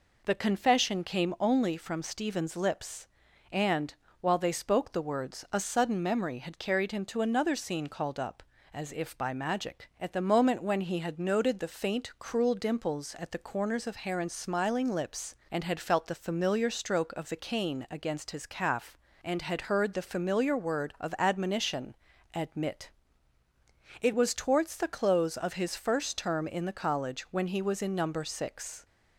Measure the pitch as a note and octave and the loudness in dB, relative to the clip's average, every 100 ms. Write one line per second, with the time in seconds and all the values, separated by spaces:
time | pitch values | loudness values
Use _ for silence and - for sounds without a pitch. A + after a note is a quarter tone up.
0 | _ _ - G3 A3 G3 C4 B3 - G3 | _ _ -2 0 2 4 6 6 4 -2
1 | F3 G3 F3 - G#3+ C4 G#3+ D#3+ - E3 | -2 0 0 2 4 4 2 -2 -4 -4
2 | - - G#3+ F#3+ D#3+ E3+ F#3+ - - - | -4 -4 -2 0 -2 0 0 0 -8 -12
3 | - _ _ _ _ F#3 G3+ D#3 D3 - | -16 _ _ _ _ 0 2 2 0 -8
4 | _ _ F3+ F3+ F3 E3 - G#3 - F3 | _ _ 2 4 2 0 2 2 4 -4
5 | D3+ C#3 C3 - - G3+ - A#3+ B3 G3 | -2 -4 -4 -10 -4 -2 0 2 2 2
6 | F3 A#3 F3 B2 E3 - - F#3+ G3+ G#3+ | 2 0 0 -4 -10 -10 0 2 2 -2
7 | F#3+ A3+ A3 A#3+ D#4 C#4 - E3+ D3 - | -4 -2 2 2 2 0 -2 -4 -4 -2
8 | D3 C#3 B2 - - _ - - D3 C#3+ | -2 -2 -6 -8 -20 _ -14 -10 -8 -6
9 | D#3+ - C3 C3 C#3 G3 - - - _ | -6 -4 -4 -2 -2 -2 -4 -10 -20 _
10 | F3+ F#3 F#3 G#3+ B3+ A#3+ G3 G3 F3+ F3+ | -4 0 6 6 6 4 0 0 0 -2
11 | E3+ D#3+ F3+ G3+ A#3+ G3+ E3 - G3 A3+ | -2 -2 2 4 2 0 -6 -2 -2 -2
12 | - - - A#3 A#3+ G#3+ A3 A#3 F3+ D3 | -4 -14 -2 2 4 2 0 0 0 -2
13 | C#3+ - E3 E3+ - G3 G#3 A#3 A#3 G3 | -6 -10 -8 -8 -6 -2 0 -2 -4 -6
14 | G3 F3+ E3+ - - F3+ A3 A#3+ B3+ F3+ | -4 -2 -2 -4 -2 0 2 2 2 0
15 | C3+ - - - _ E3+ E3 E3+ - E3 | -2 -6 -12 -14 _ -4 -2 -4 2 2
16 | - E3+ - E3+ F#3 G#3+ A#3 - - F3+ | 2 -6 -2 0 2 2 0 -2 0 0
17 | E3 - D3+ D#3+ - A#3 F3+ C3+ - D#3 | 0 -6 -8 -8 -4 -2 -2 -2 -6 -6
18 | D#3+ D3+ - D3+ - - F3+ A#2+ - - | -4 -4 -6 -10 -10 -2 0 0 -4 -20
19 | _ _ E3+ F3 D#3 F3 - G3+ G#3 F#3+ | _ _ -4 -4 -2 -4 0 2 2 -2
20 | - F#3 F3+ G3+ C4+ C#4 E3 D#3 D3 - | -4 -2 2 2 2 2 0 0 -2 -4
21 | D#3+ - F#3 F#3+ F#3 G#3 - C3+ B2+ - | -6 2 2 2 0 0 0 -4 -8 -14
22 | _ - _ E3+ D#3 D#3 D3+ - - _ | _ -20 _ -6 -4 -2 -4 -4 -16 _
23 | _ _ _ _ _ _ _ _ - - | _ _ _ _ _ _ _ _ -20 0
24 | A#3+ A3+ A#3+ - - C#4 D#4+ - D#4+ - | 2 4 2 0 4 4 2 -2 -4 2
25 | G#3 F3+ E3 C#3+ F3 F3+ F3 - - B3+ | 4 6 4 0 -4 -2 -4 -2 0 0
26 | - - - D#3+ D#3 F3 F3+ F#3+ E3+ C#3+ | 0 -4 -2 -2 -2 -2 -4 -2 0 0
27 | C3+ B2+ - F#3 F#3 F#3+ G3 G3 G3 F#3 | -2 -8 -4 -2 0 0 0 0 -2 0
28 | D#3+ D#3+ D3+ - - - - - - _ | 0 -2 -6 -4 -6 -6 -12 -12 -18 _
29 | _ | _